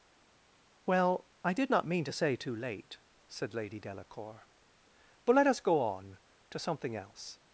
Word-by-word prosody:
"Well, 180 Hz, -1 st, +3 dB, 0.2 s
I 175 Hz, 0 st, +2 dB
did 270 Hz, +5 st, 0 dB
not 225 Hz, -, +4 dB
mean 170 Hz, -1 st, 0 dB
to 140 Hz, -, -6 dB
say 145 Hz, -8 st, +1 dB
too 125 Hz, 0 st, -6 dB
late," 110 Hz, -, -8 dB, 0.3 s
said -, -, -7 dB
Lady 105 Hz, -2 st, -7 dB
Delacour; 105 Hz, +2 st, -13 dB, 0.8 s
"but 240 Hz, -, +7 dB
let 280 Hz, 0 st, +8 dB
us 260 Hz, -4 st, +5 dB
go 155 Hz, -3 st, +3 dB
on 95 Hz, -3 st, -4 dB, 0.3 s
to -, -, -7 dB
something -, -, -4 dB
else. -, -, -11 dB
140 Hz, 160 wpm, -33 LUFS, -, 0.8 s, let